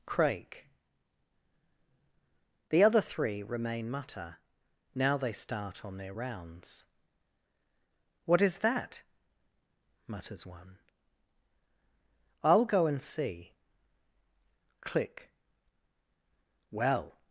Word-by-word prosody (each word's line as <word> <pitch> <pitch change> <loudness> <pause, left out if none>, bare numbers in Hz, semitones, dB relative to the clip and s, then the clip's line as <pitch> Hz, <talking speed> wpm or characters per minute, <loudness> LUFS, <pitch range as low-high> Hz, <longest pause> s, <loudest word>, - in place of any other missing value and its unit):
Crake! - - -1 2.0
The 165 +5 +6
other 220 +1 +8
three 105 - -3
remain 115 +1 -5
mutter. 135 - -8 0.6
Now 135 +2 +3
they 125 -4 -3
start 105 -2 -7
on 95 -2 -10
their 95 0 -10
rounds. 95 -7 -10 1.4
"What 175 +3 +5
is 195 -2 +4
that?" 230 +4 -1 1.0
mutters - - -10
one. 90 +1 -18 1.6
"I'll 170 +10 +7
go 195 -8 +3
and 145 -3 -1
see." 85 - -3 1.3
Click. - - -4 1.4
"Well!" - - -1
120 Hz, 80 wpm, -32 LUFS, 95-160 Hz, 2.0 s, other